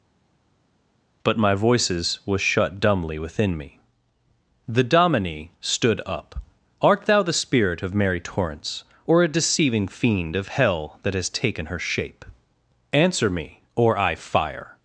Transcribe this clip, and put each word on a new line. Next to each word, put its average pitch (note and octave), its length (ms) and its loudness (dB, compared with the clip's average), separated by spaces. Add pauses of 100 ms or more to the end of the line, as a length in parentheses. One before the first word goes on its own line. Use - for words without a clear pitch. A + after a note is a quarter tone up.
(1200)
But A2 140 2
my G#2 180 4
voices G2 680 0
was G2 160 -2
shut F#2+ 380 0
dumbly F2 400 0
within E2+ 380 -2
me. C#2+ 220 -14 (880)
The B2 160 0
Dominie A2+ 680 0 (100)
stood - 440 0
up. - 360 -10 (400)
'Art F#3+ 240 4
thou G#3 180 4
the E3+ 100 -2
spirit G2+ 500 0
of F#2 100 -6
Mary G2 260 0
Torrance, - 640 -6 (220)
or E3+ 180 4
a F3 40 2
deceiving C#3 600 0
fiend F2+ 480 -2
of G2 120 -2
hell F2+ 560 0
that G2 100 -2
has F#2 160 -4
taken F2 380 -4
her F2 120 -8
shape? - 460 -6 (680)
Answer D3+ 360 2
me, E2+ 320 -6 (140)
or A2+ 220 4
I F2+ 180 0
fire! D2+ 680 -4